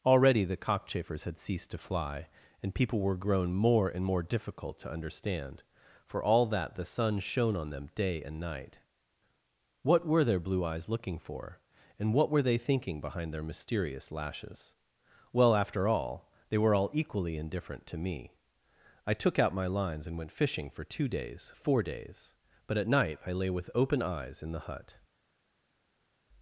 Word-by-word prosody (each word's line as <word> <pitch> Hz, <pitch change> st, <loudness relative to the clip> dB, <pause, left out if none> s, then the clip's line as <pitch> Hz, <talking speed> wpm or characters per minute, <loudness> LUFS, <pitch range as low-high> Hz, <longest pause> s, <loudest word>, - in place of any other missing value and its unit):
Already 130 Hz, -4 st, +8 dB
the 95 Hz, 0 st, -3 dB
cockchafers 75 Hz, -, -3 dB
had 85 Hz, -2 st, -6 dB
ceased 90 Hz, +2 st, -4 dB
to -, -, -6 dB
fly, 80 Hz, -4 st, -4 dB, 0.4 s
and 95 Hz, -1 st, -3 dB
people 115 Hz, -2 st, +1 dB
were 95 Hz, -1 st, +1 dB
grown 95 Hz, -2 st, +1 dB
more 110 Hz, +1 st, +5 dB
and 90 Hz, 0 st, -3 dB
more 95 Hz, -2 st, +1 dB
difficult 80 Hz, -, -5 dB
to -, -, -9 dB
understand, 80 Hz, -4 st, -5 dB, 0.5 s
for -, -, -4 dB
all 115 Hz, +3 st, +6 dB
that 105 Hz, -4 st, -2 dB
the 90 Hz, -, -6 dB
sun 110 Hz, -4 st, 0 dB
shone 110 Hz, +2 st, +1 dB
on 80 Hz, -4 st, -4 dB
them 70 Hz, 0 st, -9 dB
day 90 Hz, -7 st, -1 dB
and 75 Hz, +3 st, -9 dB
night. 80 Hz, -5 st, -8 dB, 1.0 s
What 170 Hz, +4 st, +5 dB
were 160 Hz, 0 st, +5 dB
their 95 Hz, -9 st, +3 dB
blue 95 Hz, +1 st, 0 dB
eyes 80 Hz, +1 st, -4 dB
looking 115 Hz, -6 st, -3 dB
for, -, -, -11 dB, 0.4 s
and 110 Hz, +2 st, +1 dB
what 150 Hz, +3 st, +5 dB
were 150 Hz, -1 st, +5 dB
they 125 Hz, -3 st, +4 dB
thinking 120 Hz, -, -1 dB
behind 80 Hz, -2 st, -6 dB
their 80 Hz, 0 st, -5 dB
mysterious 80 Hz, -, -3 dB
lashes? 75 Hz, -1 st, -8 dB, 0.6 s
Well, 120 Hz, -2 st, +8 dB
after 100 Hz, -1 st, +1 dB
all, 110 Hz, +1 st, -1 dB, 0.2 s
they 110 Hz, -, +1 dB
were 110 Hz, 0 st, +6 dB
all 100 Hz, 0 st, +3 dB
equally 100 Hz, -, -1 dB
indifferent 80 Hz, +1 st, -7 dB
to -, -, -7 dB
me. 85 Hz, -1 st, -6 dB, 0.7 s
I -, -, +2 dB
took -, -, +1 dB
out -, -, +5 dB
my 95 Hz, -1 st, -1 dB
lines 90 Hz, -5 st, -2 dB
and 85 Hz, 0 st, -7 dB
went 80 Hz, -2 st, -8 dB
fishing 70 Hz, -, 0 dB
for -, -, -10 dB
two -, -, -2 dB
days, -, -, -6 dB
four -, -, +2 dB
days; -, -, -10 dB, 0.3 s
but -, -, 0 dB
at -, -, +1 dB
night 75 Hz, -2 st, +3 dB
I 90 Hz, -, -4 dB
lay 95 Hz, +1 st, -1 dB
with 90 Hz, -1 st, -4 dB
open 130 Hz, +1 st, +3 dB
eyes 70 Hz, -6 st, -5 dB
in 80 Hz, -, -6 dB
the 80 Hz, -, -8 dB
hut... -, -, -11 dB
95 Hz, 175 wpm, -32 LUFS, 80-110 Hz, 1.0 s, Already